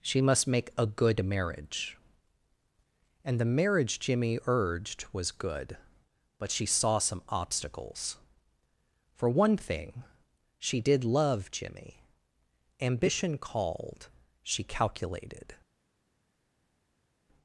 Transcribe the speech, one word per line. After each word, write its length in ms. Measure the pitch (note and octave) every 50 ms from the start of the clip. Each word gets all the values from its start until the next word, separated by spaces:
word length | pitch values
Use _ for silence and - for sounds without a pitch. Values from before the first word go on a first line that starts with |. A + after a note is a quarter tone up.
She 200 | - - - C3
must 260 | C3+ C3+ C3 - -
make 240 | C#3 B2 B2 A#2+ - -
a 80 | - A#2
good 380 | G#2+ G#2 - B2 A2+ A2 G#2+ F#2+
marriage 720 | F#2+ G2 G2 F#2 E2+ D2+ - D2+ - - - - - - - _ - _ _ _ _ _ _ _ _ _ _ _ _ _ _ _ _ _ _ _ _ _ _ _
and 160 | C#3 B2 A#2
the 60 | A#2
marriage 540 | A#2 A#2+ C#3+ F3+ G#3 G3+ F3 C3 G#2+ - -
Jimmy 400 | - - B2+ B2 A#2+ A2+ A2+ - -
urged 600 | B2+ B2 B2 G2+ F2 E2+ F2 G#2+ - - - - - -
was 180 | F#2+ F2 -
good, 460 | - - - F#2 D2+ C#2 C2+ - - - - - - _ _ _ _ _ _ _ _ _
but 120 | G#2 G2
she 140 | - - A2
saw 320 | G2+ - - - A2+ A2
some 240 | G#2 - - - F2 - -
obstacles. 880 | G#2+ F#2 F2 - - - - - - - A#1+ G1+ - - - - - - - _ _ _ _ _ _ _ _ _ _ _ _ _ _ _ _ _ _
For 140 | - B2 A#2+
one 280 | B2 D#3+ G#3 A3 G#3+
thing, 460 | - - - F2+ D#2 D#2+ - - B2 - - - _ _ _ _ _ _ _ _
she 220 | _ - - -
did 260 | B2+ A2 C#3 C#3+ C3 B2+
love 480 | A2+ A#2 D3 D#3 C#3+ B2+ G#2 F2+ -
Jimmy. 520 | - - - - G1+ G1+ - - - - - _ _ _ _ _ _ _ _ _ _ _ _ _ _ _
Ambition 580 | B2+ B2 B2+ A#2 F3 F#3+ - - - F3 D3+
called, 680 | - - - - A2+ F#2+ E2 - - - - - - - - - - _ _ _ _
she 220 | _ - - - -
calculated. 920 | - - - A#2 G#2 - - F#2 F2 F2+ - - - - - - - - - _ _ _ _ _ _ _ _ _ _ _ _ _ _ _ _ _ _ _ _ _ _ _ _ _ _ _ _ _ _ _ _ _ _ _ _